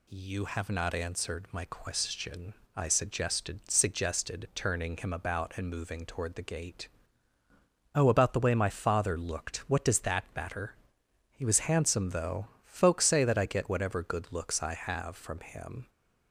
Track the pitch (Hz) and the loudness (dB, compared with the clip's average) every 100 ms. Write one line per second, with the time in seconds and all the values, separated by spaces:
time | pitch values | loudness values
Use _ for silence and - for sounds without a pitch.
0 | _ 98 92 98 101 - 101 95 85 85 | _ -12 -6 -4 -2 -2 -2 -2 0 -2
1 | 85 87 - 85 95 87 87 - - - | -4 -4 -4 -6 -6 -10 -8 -10 -6 -4
2 | - - - 87 87 - _ - 82 - | -4 -4 -8 -8 -12 -14 _ -6 0 0
3 | 101 - 85 - - 90 - - 104 - | 0 -4 -2 -2 -4 -12 0 2 2 0
4 | 90 - - 87 - - 101 85 82 85 | -2 -2 -4 -8 -8 -4 -2 -2 -2 -4
5 | 98 85 87 85 82 - 90 85 80 82 | -4 -4 -2 -2 -2 -4 -4 -4 -6 -8
6 | 82 - 85 - - 80 87 - - _ | -8 -6 -6 -6 -8 -8 -10 -12 -18 _
7 | _ _ _ _ _ _ _ _ _ 147 | _ _ _ _ _ _ _ _ _ 6
8 | 139 120 127 127 123 117 101 - 120 107 | 8 8 6 4 4 4 2 2 2 4
9 | 101 85 85 78 - - - 139 - 107 | 2 -2 -4 -6 -8 -12 0 2 4 2
10 | 104 90 - - 85 101 101 - _ _ | 2 -2 -4 -10 -8 -8 -10 -12 _ _
11 | _ _ _ _ 127 - - 160 151 110 | _ _ _ _ 2 2 4 2 4 0
12 | 92 85 82 92 101 _ _ - 180 175 | 0 -2 -4 -4 -8 _ _ 6 6 8
13 | - 156 123 107 98 98 - 92 95 90 | 4 6 6 4 2 -2 -2 -2 0 -2
14 | 85 87 - 87 - - 80 82 - 87 | -2 -4 -4 -8 -4 -2 -2 -4 -6 -6
15 | 85 90 - 82 - - 82 123 123 _ | -6 -12 -10 -12 -10 -12 -10 -12 -12 _
16 | _ _ _ | _ _ _